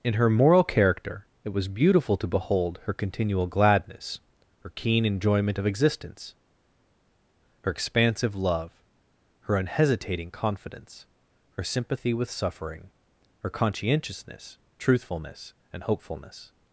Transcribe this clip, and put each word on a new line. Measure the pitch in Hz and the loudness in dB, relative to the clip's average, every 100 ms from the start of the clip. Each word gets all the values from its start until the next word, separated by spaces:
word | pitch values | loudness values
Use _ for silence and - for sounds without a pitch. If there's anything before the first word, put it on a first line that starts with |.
In | 123 | 0
her | 110 117 | 2 4
moral | 110 143 180 | 6 6 6
character, | - - 98 87 - 98 _ _ | 4 4 4 2 -6 -12 _ _
it | 110 | -4
was | 98 95 | -2 -2
beautiful | 98 165 185 123 98 | 2 6 6 4 0
to | 90 | 2
behold | 90 - 98 87 82 | -2 0 0 0 -4
her | - | -8
continual | - 98 - 107 98 | -4 -4 -2 -2 0
gladness, | 90 92 104 101 87 80 - - _ _ _ _ | 0 4 4 4 0 -16 -14 -14 _ _ _ _
her | 90 | -16
keen | - 117 113 | -6 0 0
enjoyment | 113 98 104 104 101 98 | 0 0 2 2 0 0
of | 101 | -2
existence, | 98 147 - 87 - - _ _ _ _ _ _ _ _ _ _ _ _ _ | 2 0 0 -14 -16 -20 _ _ _ _ _ _ _ _ _ _ _ _ _
her | - | -6
expansive | 85 - 117 117 107 117 98 | -4 -2 2 2 2 -4 0
love, | 92 82 82 _ _ _ _ _ _ _ | 0 0 -4 _ _ _ _ _ _ _
her | - 98 | -2 -2
unhesitating | 92 - 151 117 - 85 85 | 0 0 2 2 -2 -6 -6
confidence, | - 110 104 - - - - - _ _ _ _ | -4 -4 -4 -10 -16 -18 -20 -20 _ _ _ _
her | - | -8
sympathy | 90 127 120 127 123 | -4 -4 -4 -4 -2
with | 117 120 | -2 -4
suffering, | - 92 - 80 80 92 _ _ _ _ _ | -4 -6 -4 -12 -12 -18 _ _ _ _ _
her | 101 | -8
conscientiousness, | - 110 - 104 151 - - - - - - _ _ | 0 -2 0 0 -2 -2 -14 -16 -18 -20 -20 _ _
truthfulness, | - 127 - 85 73 - - _ _ | 2 2 0 -8 -8 -16 -20 _ _
and | 87 | -10
hopefulness. | 98 107 - 76 69 - - _ _ | -4 -4 -4 -12 -12 -20 -20 _ _